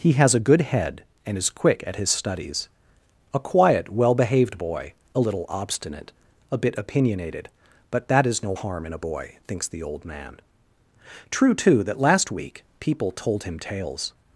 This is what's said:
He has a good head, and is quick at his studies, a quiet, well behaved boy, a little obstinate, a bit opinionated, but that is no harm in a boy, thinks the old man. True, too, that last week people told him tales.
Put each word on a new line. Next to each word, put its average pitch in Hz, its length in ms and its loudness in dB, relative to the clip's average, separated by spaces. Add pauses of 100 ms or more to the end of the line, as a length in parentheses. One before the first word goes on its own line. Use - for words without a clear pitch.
He 165 120 4
has 131 200 6
a 120 60 2
good 139 220 6
head, 92 420 -4 (240)
and 104 100 -4
is 90 140 -4
quick - 340 0
at 90 120 -8
his 98 120 -4
studies, 80 600 -6 (680)
a 135 40 0
quiet, 175 540 4
well 120 220 4
behaved 123 420 2
boy, 80 360 -8 (200)
a 131 60 0
little 101 280 0
obstinate, 85 640 -8 (400)
a 135 60 -4
bit 120 180 -2
opinionated, 101 760 -2 (420)
but 123 160 -4
that 135 180 4
is 120 160 0
no 95 140 -4
harm 90 320 -6
in 80 80 -8
a 80 120 -10
boy, 73 340 -8 (120)
thinks 92 180 -6
the 82 160 -10
old 73 220 -10
man. 71 340 -14 (920)
True, - 240 4
too, 131 300 4
that 104 140 -4
last 160 320 4
week - 320 -10 (160)
people 131 320 -2
told 104 340 -4
him 85 140 -8
tales. 85 540 -8 (240)